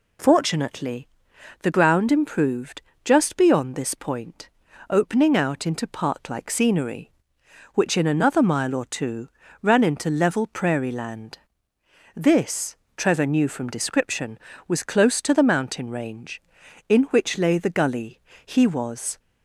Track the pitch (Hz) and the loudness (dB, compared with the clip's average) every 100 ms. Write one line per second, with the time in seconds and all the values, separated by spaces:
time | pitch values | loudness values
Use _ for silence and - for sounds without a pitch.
0 | _ _ - 330 - 160 139 - 131 120 | _ _ 4 4 2 -4 -4 -6 -10 -10
1 | - _ _ _ - - 190 180 160 170 | -14 _ _ _ -20 -6 -2 4 4 4
2 | 226 294 294 - 143 123 131 - _ _ | 2 0 0 0 0 -2 -10 -18 _ _
3 | - 285 - - 359 196 127 135 131 - | 2 2 2 2 4 4 0 -6 -8 -8
4 | - 123 117 - - _ _ - - 196 | -6 -8 -8 -18 -20 _ _ -20 -2 0
5 | 214 240 311 240 135 139 165 160 233 - | 2 2 4 4 0 -2 -4 -4 -8 -4
6 | 156 - - 123 - - 233 185 123 107 | -4 -4 -8 -10 -8 0 2 2 -2 -8
7 | - _ _ _ _ - - - - 185 | -16 _ _ _ _ -20 -4 -2 0 0
8 | 160 151 247 320 220 143 131 131 120 - | 0 2 2 2 2 2 -2 -6 -8 -6
9 | 131 113 123 _ - - 196 240 202 147 | -6 -6 -12 _ -20 -4 2 4 4 0
10 | 165 151 175 214 220 - 175 156 127 123 | -4 0 0 0 -6 -4 -2 -2 -2 -6
11 | 117 113 110 - _ _ _ _ _ _ | -10 -12 -16 -20 _ _ _ _ _ _
12 | _ - 214 320 - - - _ _ - | _ 0 2 2 0 -8 -10 _ _ -4
13 | 196 160 143 156 143 - 127 117 - 285 | 0 0 0 0 -2 -4 -10 -8 -2 -2
14 | - - 113 110 - - - 170 - 208 | -2 -6 -8 -12 -20 -20 -6 -6 0 2
15 | 226 - - 285 269 156 131 - 123 120 | 4 2 0 2 4 2 -2 -8 -8 -8
16 | 117 113 123 - _ _ - - _ 220 | -10 -12 -16 -18 _ _ -20 -20 _ 2
17 | 269 240 - - 170 170 185 175 147 123 | 4 0 0 -2 0 0 -2 0 -2 -2
18 | 113 - _ - - - 240 151 117 117 | -10 -16 _ -20 -4 2 2 2 -6 -8
19 | - - _ _ | -10 -12 _ _